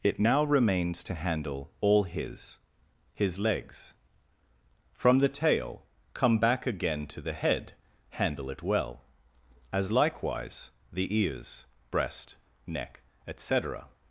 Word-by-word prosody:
It 100 - +2
now 125 +8 +5
remains 95 - +3
to 95 - -4
handle 75 -5 -3
all 105 0 +6
his 90 - -6 0.6
his 95 -3 0
legs. 110 +1 -2 1.0
From 125 +1 +6
the 140 0 +5
tail 140 - +1 0.3
come 115 -3 +4
back 120 +3 +3
again 80 - -1
to 75 - -9
the - - -4
head, - - 0 0.4
handle 70 -2 -2
it 65 - -8
well, - - -1 0.7
as 95 +1 0
likewise 125 - 0 0.2
the 95 +4 -1
ears, 75 - -1 0.2
breast, - - -1 0.3
neck, - - -7 0.3
et - - -9
cetera. - - 0
95 Hz, 125 wpm, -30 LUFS, 80-115 Hz, 1.0 s, all